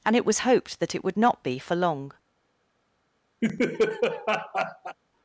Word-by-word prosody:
And 215 +2 +4
it 240 - +4
was 215 - +3
hoped 250 0 +2
that 170 - -2
it - - -5
would 190 +2 -2
not 240 +3 +4
be 130 -1 -3
for 175 +5 -3
long. 155 -6 -1
180 Hz, 125 wpm, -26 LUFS, 145-215 Hz, -, And